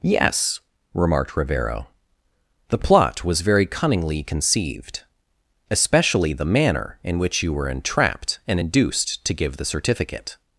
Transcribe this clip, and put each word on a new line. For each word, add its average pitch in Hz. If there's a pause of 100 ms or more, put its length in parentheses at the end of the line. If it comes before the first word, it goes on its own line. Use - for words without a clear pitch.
"Yes," - (340)
remarked 82
Rivero. 62 (800)
"The 117
plot -
was 85
very 101
cunningly 82
conceived, 73 (680)
especially 104
the 73
manner 101
in 87
which 90
you 82
were 71
entrapped -
and 92
induced -
to -
give 73
the 69
certificate." - (200)